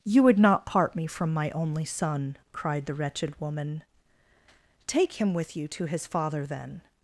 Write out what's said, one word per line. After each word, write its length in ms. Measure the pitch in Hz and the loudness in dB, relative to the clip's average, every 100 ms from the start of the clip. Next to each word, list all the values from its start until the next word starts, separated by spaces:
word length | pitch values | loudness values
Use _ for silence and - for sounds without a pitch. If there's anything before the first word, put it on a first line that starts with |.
"You 200 | 208 233 | 6 6
would 160 | 254 208 | 8 8
not 260 | 214 190 | 6 6
part 320 | - 196 170 165 | 2 0 0 -2
me 100 | 160 | -8
from 280 | - 160 | -4 -2
my 160 | 160 151 | 0 -2
only 340 | - 165 151 | -2 -2 -4
son!" 540 | 156 - 160 147 139 139 _ | -6 -4 -2 -2 -4 -8 _
cried 340 | - 160 147 143 | -6 -4 -4 -4
the 80 | |
wretched 460 | 147 147 - 151 151 | -4 -4 -4 -8 -6
woman. 440 | 151 151 147 156 - _ _ _ _ _ _ _ _ _ - | -8 -6 -6 -8 -12 _ _ _ _ _ _ _ _ _ -2
"Take 280 | 294 370 | 0 0
him 200 | - 208 | 0 0
with 220 | 170 160 165 | 0 -4 -8
you 120 | 151 | -10
to 180 | - 165 | -6 -4
his 200 | 160 - | -4 -4
father 400 | 175 156 151 143 | -2 -2 -4 -6
then." 360 | 139 131 139 _ _ | -8 -10 -16 _ _